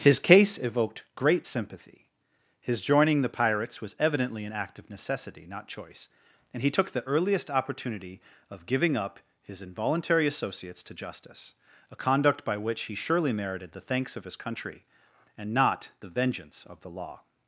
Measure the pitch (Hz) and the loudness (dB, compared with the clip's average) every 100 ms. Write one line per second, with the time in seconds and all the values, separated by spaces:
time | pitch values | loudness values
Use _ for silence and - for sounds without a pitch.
0 | 143 135 - 190 202 - 127 113 110 - | 8 6 8 8 8 2 -2 0 -2 -4
1 | - - 139 175 - 120 101 90 - - | -18 0 2 2 0 -4 -6 -10 -16 -20
2 | _ _ _ _ _ _ - 117 - 143 | _ _ _ _ _ _ -4 -2 4 6
3 | 156 147 123 - 117 107 117 - 104 - | 6 4 0 2 2 2 -4 -8 -12 0
4 | 156 147 127 110 107 107 98 - - 101 | 0 2 -2 -4 -6 -6 -6 -10 -14 -12
5 | - 135 - 82 82 101 - - 82 - | -6 -6 -6 -14 -12 -12 -12 -14 -14 -16
6 | - _ _ _ _ 120 135 160 185 127 | -20 _ _ _ _ -2 2 2 0 -4
7 | 131 147 190 190 - 135 - 127 127 107 | 0 0 2 0 0 -2 -2 -6 -6 -6
8 | 90 95 _ _ _ 98 87 131 165 127 | -10 -14 _ _ _ -16 -2 2 2 0
9 | 98 - _ _ - 95 92 92 113 165 | -2 -8 _ _ -16 -12 -10 -4 0 0
10 | - 165 151 127 104 - 90 90 - 87 | 2 2 2 -2 -6 -6 -12 -12 -12 -10
11 | 95 - - - - _ _ - _ - | -10 -10 -16 -16 -18 _ _ -20 _ -4
12 | 135 135 143 139 - 104 110 117 - 104 | 2 4 4 2 -2 -2 -2 -4 -6 -8
13 | - 170 151 107 98 92 90 95 - 127 | 0 0 2 0 -2 -6 -8 -14 -4 -2
14 | 131 110 92 - 120 117 98 78 _ _ | -2 -8 -10 -8 -6 -6 -8 -12 _ _
15 | _ _ _ - 104 120 127 95 - _ | _ _ _ -10 -2 2 4 2 -8 _
16 | 98 82 127 117 76 - - 87 90 90 | -6 0 0 0 -10 -18 -16 -14 -12 -10
17 | 82 73 _ _ | -10 -12 _ _